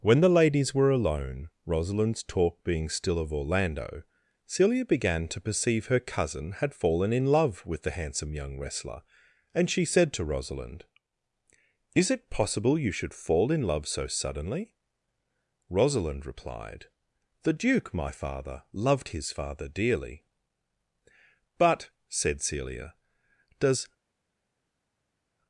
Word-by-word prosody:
When 115 +6 +7
the 185 +3 +8
ladies 150 -6 +5
were 135 0 +5
alone, 75 - -1 0.2
Rosalind's 100 +7 0
talk 85 -1 0
being 80 -3 -2
still 85 -1 -1
of 80 -1 -5
Orlando, 80 +3 -2 0.5
Celia 235 +7 +3
began 90 - +1
to - - -7
perceive 110 0 0
her 125 -1 +4
cousin 75 - -5
had 140 +7 -3
fallen 95 +3 +1
in 130 +2 +2
love 145 - +3
with - - -6
the - - -2
handsome 75 -1 -5
young 70 -2 -9
wrestler, 70 0 -8 0.5
and 170 +1 +2
she 180 - +2
said 170 0 +5
to 90 - -3
Rosalind: 65 -5 -7 1.1
"Is 170 +4 +5
it 255 -1 -2
possible 115 +7 +1
you 115 -10 0
should - - -5
fall - - +1
in 165 -2 +2
love 75 - -2
so - - -3
suddenly?" 85 - -4 0.9
Rosalind 80 - +1
replied, 65 0 -13 0.6
"The 160 - +3
duke, 230 +7 +1
my 80 -7 -4
father, 70 -1 -9
loved 135 +6 +1
his 80 -4 -5
father 70 -2 -8
dearly." - - -2 1.3
"But," - - +4 0.2
said 70 0 0
Celia, 65 -5 -5 0.6
"does 130 -3 +2
100 Hz, 130 wpm, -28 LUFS, -, 1.3 s, the